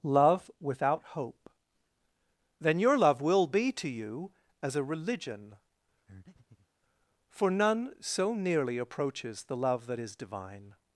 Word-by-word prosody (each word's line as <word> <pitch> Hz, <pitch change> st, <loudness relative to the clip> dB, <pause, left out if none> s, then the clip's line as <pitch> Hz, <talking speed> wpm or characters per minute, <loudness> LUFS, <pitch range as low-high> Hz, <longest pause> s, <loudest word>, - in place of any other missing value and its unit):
Love 150 Hz, +5 st, +5 dB
without 140 Hz, -3 st, 0 dB
hope, -, -, -10 dB, 1.1 s
then 160 Hz, +1 st, +3 dB
your 260 Hz, +7 st, +6 dB
love 145 Hz, -, +5 dB
will 180 Hz, +3 st, +4 dB
be 235 Hz, +7 st, +2 dB
to 165 Hz, -, -5 dB
you 120 Hz, -, -9 dB, 0.3 s
as 140 Hz, +1 st, -3 dB
a 145 Hz, -, +1 dB
religion, 140 Hz, -, -6 dB, 1.7 s
for 200 Hz, -, +1 dB
none 215 Hz, +6 st, +2 dB
so 200 Hz, +5 st, -1 dB
nearly 160 Hz, -, 0 dB
approaches 125 Hz, -3 st, -6 dB
the 130 Hz, -, -6 dB
love 125 Hz, -2 st, -1 dB
that 125 Hz, -1 st, -5 dB
is 110 Hz, -4 st, -9 dB
divine." 100 Hz, 0 st, -13 dB
145 Hz, 125 wpm, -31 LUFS, 120-190 Hz, 1.7 s, your